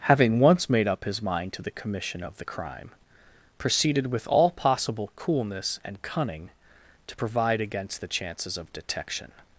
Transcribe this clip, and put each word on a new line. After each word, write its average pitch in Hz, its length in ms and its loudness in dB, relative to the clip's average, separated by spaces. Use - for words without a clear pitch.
Having 123 340 6
once 160 300 6
made 113 180 4
up 95 180 -2
his 101 160 -4
mind 92 320 -4
to - 80 -12
the - 100 -6
commission 98 520 -6
of - 140 -12
the - 80 -12
crime, - 480 -10
proceeded 135 540 2
with 117 160 -4
all 170 220 6
possible 120 680 0
coolness 104 680 -2
and 101 180 -12
cunning 90 500 -6
to - 100 -16
provide 113 460 0
against 101 420 -6
the 92 60 -8
chances 87 500 -6
of 85 160 -10
detection. - 560 -8